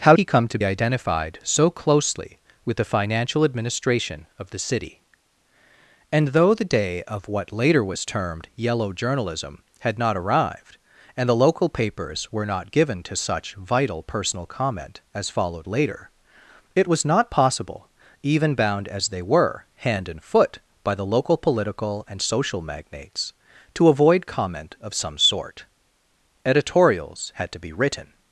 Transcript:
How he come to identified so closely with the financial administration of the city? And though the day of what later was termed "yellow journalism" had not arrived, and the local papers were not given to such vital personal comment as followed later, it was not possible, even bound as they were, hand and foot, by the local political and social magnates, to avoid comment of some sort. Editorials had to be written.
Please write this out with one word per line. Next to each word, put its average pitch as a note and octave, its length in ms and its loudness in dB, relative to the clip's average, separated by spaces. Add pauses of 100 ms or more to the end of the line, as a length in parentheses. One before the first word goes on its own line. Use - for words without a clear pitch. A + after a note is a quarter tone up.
How D#3 140 10
he F#3 120 8
come A#2 240 2
to A2 140 -4
identified G2 800 -2
so D#3 260 2
closely - 680 0 (240)
with A#2 140 -2
the A2 80 0
financial A2+ 580 0
administration A#2+ 800 -2 (140)
of F#2 120 -12
the - 80 -10
city? - 420 -6 (1120)
And D3+ 160 4
though E3 240 6
the A3+ 100 0
day G2 460 0
of G#2 180 -8
what G2+ 240 -4
later B2 320 2
was F#2+ 220 -6
termed F2 500 -6
"yellow A2+ 380 -2
journalism" F#2 680 -6 (160)
had A2 200 -4
not A2+ 160 0
arrived, G2+ 640 -2 (400)
and B2 100 0
the A#2+ 80 4
local D#3+ 320 4
papers F#2+ 640 -4
were G#2+ 140 -4
not G2+ 260 -6
given B2+ 320 0
to G2 140 -8
such - 380 -6
vital G2+ 460 -2
personal F#2 440 -6
comment G2 560 -6 (120)
as G#2 160 -6
followed F2 380 -4
later, G#2+ 460 -2 (640)
it F#3 120 4
was E3 160 0
not F3+ 280 2
possible, - 580 0 (320)
even D3+ 320 2
bound G#2 340 0
as G2 220 -4
they F2+ 140 -6
were, A#2 420 0 (120)
hand G2 300 -2
and D#2+ 160 -12
foot, - 360 2 (240)
by G2+ 100 0
the G2 120 -4
local B2 340 2
political G#2 680 -2
and G2 140 -10
social A2 400 -2
magnates, D2 720 -10 (400)
to E3 160 6
avoid D#3 380 4
comment E2+ 560 -6
of G#2+ 100 -10
some D2+ 240 -6
sort. - 480 -2 (800)
Editorials C3 920 2
had - 140 -6
to - 80 -12
be E2+ 140 -12
written. A#2 400 -2 (180)